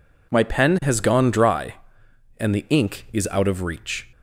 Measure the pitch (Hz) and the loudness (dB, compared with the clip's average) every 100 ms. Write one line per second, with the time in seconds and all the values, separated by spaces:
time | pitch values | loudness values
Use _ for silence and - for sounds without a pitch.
0 | _ _ _ 117 113 - 139 180 143 113 | _ _ _ 0 0 2 2 2 0 0
1 | 104 123 127 107 113 78 64 - - - | 2 2 2 4 2 2 -6 -16 -20 -20
2 | - _ _ - 110 104 - 151 101 - | -20 _ _ -6 -4 -4 0 0 0 -6
3 | - 110 95 98 98 92 90 80 - - | -8 -6 -2 -2 -2 -2 -6 -8 -10 -12
4 | - _ | -12 _